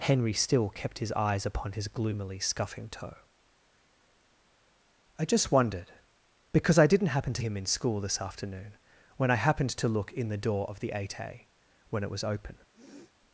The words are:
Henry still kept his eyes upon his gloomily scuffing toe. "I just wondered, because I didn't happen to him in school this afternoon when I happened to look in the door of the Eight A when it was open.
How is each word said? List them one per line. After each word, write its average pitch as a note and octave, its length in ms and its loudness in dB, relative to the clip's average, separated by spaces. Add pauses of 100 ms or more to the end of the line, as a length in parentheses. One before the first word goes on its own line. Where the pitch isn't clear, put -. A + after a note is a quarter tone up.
Henry B2 320 4
still A2 360 2
kept - 280 -8
his G#2 140 -4
eyes G#2 340 0
upon G2+ 280 -4
his G2+ 140 -6
gloomily G#2 520 -4
scuffing A2 500 -4
toe. - 240 -10 (2000)
"I D#3+ 60 0
just - 260 2
wondered, G#2+ 400 2 (600)
because D#3+ 280 6
I D3+ 80 10
didn't F#3 260 4
happen C3 200 0
to B2 100 -2
him A2+ 160 -2
in F#2+ 100 -4
school G#2+ 360 0
this G2 180 -4
afternoon G2 580 -8 (380)
when B2+ 160 2
I A#2 80 4
happened C#3 300 2
to - 180 -2
look G#2+ 240 0
in A#2+ 160 -4
the G#2 100 -2
door G#2 300 0
of - 140 -10
the A#2+ 100 -4
Eight G2+ 300 -6
A G#2+ 260 -12 (420)
when G#2+ 140 -2
it G2 80 -4
was G2 100 -6
open. G#2+ 360 -4 (760)